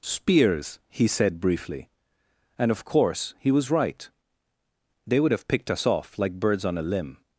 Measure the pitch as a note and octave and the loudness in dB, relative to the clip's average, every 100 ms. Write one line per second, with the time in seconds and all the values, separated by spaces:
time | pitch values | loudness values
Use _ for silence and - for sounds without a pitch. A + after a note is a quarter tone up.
0 | - - - F3 A2+ D#2+ C#2+ - _ - | -8 -4 4 6 6 2 -6 -16 _ 0
1 | A2+ - G2+ E2 F#2 F2 - C#2+ - _ | 0 2 0 2 -2 -2 -4 -12 -12 _
2 | _ _ _ _ _ - A#2+ A2 - D#3 | _ _ _ _ _ -2 -2 -2 0 2
3 | G#2 - - - C3+ C#3 B2 D#3+ G#2+ - | 2 -2 -10 -4 0 0 0 0 -2 -6
4 | - _ _ _ _ _ _ _ _ _ | -20 _ _ _ _ _ _ _ _ _
5 | - B2+ D3+ A2+ - C3 - F#2 B2 E2+ | -2 0 2 -2 -2 -4 -2 -2 0 0
6 | - - G2 F#2 G#2+ G2+ G2 F2 D#2+ G2 | -4 -4 -4 0 0 0 -2 -4 -4 -4
7 | D2 C2 _ | -6 -14 _